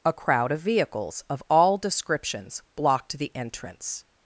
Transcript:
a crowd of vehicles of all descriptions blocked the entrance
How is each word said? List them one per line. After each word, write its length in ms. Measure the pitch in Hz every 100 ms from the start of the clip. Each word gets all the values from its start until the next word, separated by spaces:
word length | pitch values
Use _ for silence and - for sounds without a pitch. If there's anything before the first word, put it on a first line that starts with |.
a 100 | 165
crowd 380 | 160 - 127 123
of 100 | 151
vehicles 600 | 180 226 151 107 87 - -
of 140 | 139 -
all 300 | 156 180 196
descriptions 840 | 196 - - 151 - 107 95 - _
blocked 400 | - 143 131 -
the 160 | 139 143
entrance 680 | 127 117 - 92 - - - _ _